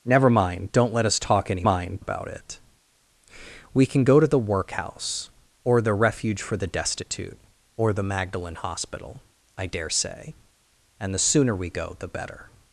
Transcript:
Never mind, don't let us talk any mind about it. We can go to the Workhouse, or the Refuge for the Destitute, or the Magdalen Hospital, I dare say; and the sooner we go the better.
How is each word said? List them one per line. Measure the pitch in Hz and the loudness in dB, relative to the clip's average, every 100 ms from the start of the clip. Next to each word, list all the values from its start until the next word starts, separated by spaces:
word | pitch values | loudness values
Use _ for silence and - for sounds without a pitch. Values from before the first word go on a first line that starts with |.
Never | 120 131 131 | 4 6 8
mind, | 117 92 90 101 | 6 2 -2 0
don't | 127 120 | 2 2
let | 113 | 2
us | 110 - | 0 0
talk | - 104 - | 2 0 2
any | 95 | 0
mind | 101 90 87 98 | 2 0 -2 -8
about | - - - | -8 -8 -8
it. | - - - _ _ _ _ _ _ _ - - - - | -12 -16 -20 _ _ _ _ _ _ _ -20 -20 -20 -2
We | 131 | 2
can | 135 139 | 4 4
go | 127 143 | 6 6
to | 156 | 6
the | 143 | 2
Workhouse, | 104 98 - - 85 - - - - _ _ _ | 2 0 -2 -8 -8 -10 -10 -8 -12 _ _ _
or | 127 120 | 2 2
the | 110 | 4
Refuge | 101 110 - 113 98 | 2 2 2 -4 -4
for | - 101 | -4 -6
the | 92 | -4
Destitute, | 80 - - - - 90 - _ _ _ - | -4 -4 -6 -8 -10 -10 -14 _ _ _ 0
or | 110 | 0
the | 101 | 2
Magdalen | 98 98 92 92 85 | -2 -2 -4 -6 -8
Hospital, | 85 90 82 - - - - _ _ _ - | -8 -8 -6 -8 -10 -12 -16 _ _ _ -10
I | 92 | -8
dare | 90 78 | -6 -4
say; | - - - 151 - _ _ _ _ _ _ | -2 -4 -8 -16 -20 _ _ _ _ _ _
and | 98 | -6
the | 95 | -2
sooner | - 156 131 | 2 4 2
we | 95 87 | 0 -4
go | 87 82 - | -6 -8 -10
the | 90 | -10
better. | - - - - _ _ | -10 -10 -14 -20 _ _